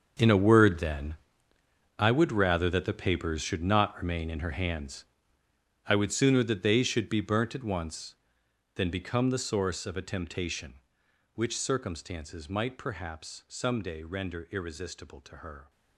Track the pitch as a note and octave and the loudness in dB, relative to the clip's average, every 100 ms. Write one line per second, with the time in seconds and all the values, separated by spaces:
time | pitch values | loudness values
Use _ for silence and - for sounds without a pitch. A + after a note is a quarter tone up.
0 | _ - A#2 G2+ G2+ A2+ G#2+ E2+ E2 D2 | _ 4 6 8 10 10 10 6 -4 -4
1 | D2 D#2 _ _ _ _ _ _ _ - | -6 -10 _ _ _ _ _ _ _ 0
2 | G#2+ C3 E3 G#2+ F#2 E2+ F2 F2+ F2+ - | 2 4 2 4 4 4 2 0 -2 -2
3 | G2+ E2+ E2 D#2+ - F2+ F2+ G#2+ G#2 - | 0 0 -2 -4 -4 -4 2 2 2 -2
4 | F2 E2+ E2 D#2+ F2 D#2+ F2+ D#2+ C#2+ - | -4 -4 -4 -6 -6 -4 -4 -4 -8 -14
5 | - _ _ _ _ _ _ _ - G#2 | -20 _ _ _ _ _ _ _ 0 2
6 | G#2 - C#3 C3 A#2 G#2 G#2+ A2+ B2 A#2+ | 2 2 4 4 2 0 2 2 2 -2
7 | G#2 G#2+ F#2+ G#2+ A#2 C3+ A2+ F2+ D#2+ - | -2 -4 0 0 0 -6 -6 -4 -6 -10
8 | - _ _ _ _ _ _ - F#2 F2+ | -16 _ _ _ _ _ _ -4 -4 -4
9 | - A#2+ B2+ B2+ - G#2+ F#2+ F2 G#2 F#2 | -2 0 0 -2 -2 -2 -2 -4 -8 -8
10 | F#2 G2 E2+ - F2 - C#2+ C2 _ _ | -6 -6 -6 -6 -6 -8 -12 -20 _ _
11 | _ _ _ - A#2+ - - C3 G#2+ E2 | _ _ _ -6 -6 -4 -4 -4 -4 -10
12 | - E2+ D2+ E2+ D#2 G2+ B2 C3 C#3 F2 | -10 -12 -10 -14 -6 -4 -4 -6 -10 -8
13 | E2+ D#2+ - - _ - B2+ A#2+ F2+ D#2+ | -10 -12 -16 -18 _ -6 -4 -4 -6 -10
14 | E2 F#2+ F#2 E2+ E2 G2+ E2+ D#2 F2 - | -8 -6 -6 -8 -8 -8 -8 -10 -12 -12
15 | E2 C#2 - D#2 E2+ C#2+ C#2+ _ _ | -18 -20 -20 -16 -16 -16 -20 _ _